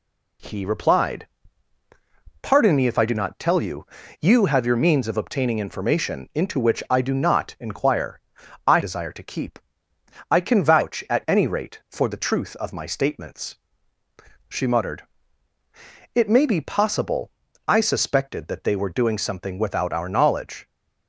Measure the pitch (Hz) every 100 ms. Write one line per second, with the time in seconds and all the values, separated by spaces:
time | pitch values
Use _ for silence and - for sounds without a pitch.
0 | _ _ _ _ - 104 95 107 - 175
1 | 87 58 - _ - _ _ _ _ _
2 | _ _ - _ - 285 226 143 127 117
3 | 113 110 101 - 170 180 101 73 - -
4 | - - 160 240 180 139 120 117 165 147
5 | 110 104 - 139 127 110 101 - 101 165
6 | - 73 65 147 185 139 117 - - 131
7 | 127 135 165 95 - - 113 - 135 107
8 | 62 - _ _ - - - 165 98 90
9 | 82 - - 170 113 - _ _ _ _
10 | _ - - 170 180 220 147 160 87 -
11 | - 120 - 202 131 82 65 - _ -
12 | 120 98 - 196 - - 101 87 80 -
13 | 143 - 78 - - - _ _ _ _
14 | _ _ - - _ - 127 120 92 76
15 | - _ _ _ _ _ _ - - -
16 | - 247 208 233 294 180 - - 208 -
17 | 101 73 - _ _ _ - 208 220 120
18 | - 135 139 87 78 92 113 101 98 107
19 | 117 107 - 98 98 92 104 92 87 80
20 | 90 104 147 85 - - - _ _ _